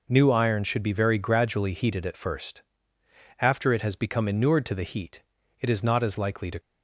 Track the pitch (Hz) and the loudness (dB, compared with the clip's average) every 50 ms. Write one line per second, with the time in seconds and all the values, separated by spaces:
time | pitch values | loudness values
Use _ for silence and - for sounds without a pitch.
0 | _ - 123 131 143 139 123 113 113 113 110 104 101 - - 117 98 104 98 98 | _ 2 4 6 6 6 4 4 2 2 2 0 -2 -2 -4 -2 -2 -2 0 2
1 | 110 113 113 104 95 - 113 113 120 113 - 104 101 98 90 - - 117 98 95 | 2 2 2 0 0 2 2 2 2 0 0 -2 -2 -2 -2 -2 -2 -2 -2 -2
2 | 85 90 - - - 92 76 76 - - - - _ _ _ _ _ _ _ _ | -6 -6 -10 -6 -6 -6 -6 -6 -10 -12 -14 -16 _ _ _ _ _ _ _ _
3 | _ _ _ - - - - - 127 127 135 - - 135 120 110 107 107 98 _ | _ _ _ -20 -20 -20 -6 0 0 0 0 2 0 0 0 2 0 -4 -2 _
4 | 110 101 - 120 110 104 101 107 117 143 160 156 120 - 107 95 90 - - 113 | -4 -2 -2 -2 0 0 0 0 2 2 2 0 0 -2 -4 -4 -4 -6 -6 -8
5 | 85 - - - _ _ _ _ _ _ _ _ - 120 117 95 104 117 117 120 | -8 -8 -14 -20 _ _ _ _ _ _ _ _ -2 0 0 0 2 2 2 2
6 | 117 107 - 107 101 101 98 - 101 90 85 85 _ _ _ _ | 0 0 -2 -2 -4 -4 -4 -6 -8 -8 -8 -8 _ _ _ _